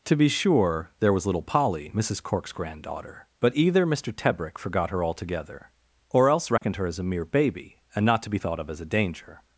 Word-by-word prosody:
To 165 - +4
be 150 -1 +6
sure 90 - +2
there 105 -2 +5
was 95 +1 -1
little 85 -5 -1
Polly, 75 0 0
Missus 105 -2 -2
Cork's - - -4
granddaughter, 80 -3 -10
but 120 +1 +3
either 180 +4 +5
Mister 145 -7 -2
Tebrick - - -2
forgot - - -2
her 90 -3 -2
altogether, 85 -1 -6 0.4
or 130 +2 +6
else 150 -3 +1
reckoned 110 -4 0
her 95 - -3
as 85 +1 -4
a 90 0 -4
mere 85 -3 -3
baby 140 - -1
and 105 0 +1
not 115 -1 +4
to - - -9
be 105 - -1
thought 85 -4 -3
of 80 -1 -9
as 80 - -9
a 85 - -10
danger. 95 -2 -3
100 Hz, 215 wpm, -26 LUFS, 85-130 Hz, 0.4 s, be